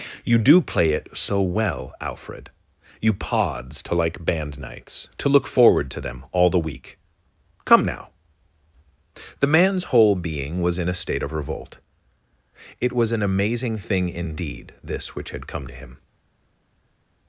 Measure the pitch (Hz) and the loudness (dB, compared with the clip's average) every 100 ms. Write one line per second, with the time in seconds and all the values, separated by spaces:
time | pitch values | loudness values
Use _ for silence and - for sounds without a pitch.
0 | - - - 117 107 175 - 104 82 76 | -16 -10 2 4 8 6 4 0 2 0
1 | - - - 101 95 92 107 65 65 - | -4 -4 0 2 2 0 0 -2 -8 -8
2 | 73 60 - 53 - _ _ _ _ _ | -8 -8 -12 -14 -16 _ _ _ _ _
3 | 110 101 - 117 90 60 64 - - 87 | 0 0 -2 0 0 -2 -8 -10 -2 0
4 | 85 - 82 80 73 69 60 - - - | 0 0 -2 -2 -4 -8 -10 -12 -10 -10
5 | - - 139 139 - - 117 85 69 78 | -10 -4 2 2 2 4 6 4 -2 -6
6 | 65 62 - 90 90 87 80 64 - - | -8 -10 -4 2 4 4 -2 -8 -16 -20
7 | _ _ _ _ _ _ - 233 226 55 | _ _ _ _ _ _ 4 4 4 -4
8 | - _ _ _ _ _ _ _ _ _ | -12 _ _ _ _ _ _ _ _ _
9 | _ - - - 139 160 190 190 - 123 | _ -20 -20 -2 2 4 4 0 2 6
10 | 107 98 85 76 71 87 87 87 87 90 | 6 4 -2 -4 -4 0 0 0 0 0
11 | - 69 71 78 71 57 64 - _ _ | -2 -4 -2 -4 -4 -6 -8 -18 _ _
12 | _ _ _ _ _ _ - - 123 123 | _ _ _ _ _ _ -20 -4 -2 2
13 | 113 113 101 95 104 120 127 110 - 92 | 2 2 2 2 0 0 -2 -4 -2 0
14 | 90 85 82 78 78 60 52 - - 71 | 0 -2 -6 -4 -6 -6 -14 -16 -8 -6
15 | - - 73 71 69 76 67 62 64 64 | -6 -8 -8 -10 -8 -8 -8 -12 -14 -16
16 | _ _ _ _ _ _ _ _ _ _ | _ _ _ _ _ _ _ _ _ _
17 | _ _ | _ _